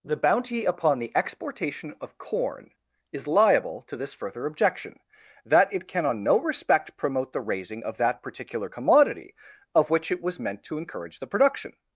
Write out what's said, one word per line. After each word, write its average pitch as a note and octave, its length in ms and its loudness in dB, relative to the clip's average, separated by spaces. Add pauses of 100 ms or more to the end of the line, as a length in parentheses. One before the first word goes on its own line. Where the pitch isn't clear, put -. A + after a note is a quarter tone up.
The D3+ 140 -2
bounty A3+ 480 0
upon D#3+ 320 2
the A#2 180 -6
exportation E3 840 -4
of - 160 -14
corn G#2+ 540 -4 (400)
is C#3 160 -8
liable D3+ 560 4
to - 120 -10
this B2+ 200 -6
further A#2+ 320 -6
objection, - 520 0 (460)
that E3 260 4
it F#3 160 -4
can E3 200 -2
on A2+ 180 0
no D#3+ 160 4
respect F#3 560 0
promote C3+ 380 -2
the C3+ 80 -2
raising G#2 420 -4
of A2 140 -6
that A#2+ 240 0
particular A2 480 -8
commodity C#3+ 680 2 (400)
of D3+ 160 4
which D#3+ 220 0
it F3+ 100 -4
was F3 180 -4
meant G#2 240 -4
to D#3 140 -8
encourage F#2 420 -10
the - 60 -8
production. - 520 0 (180)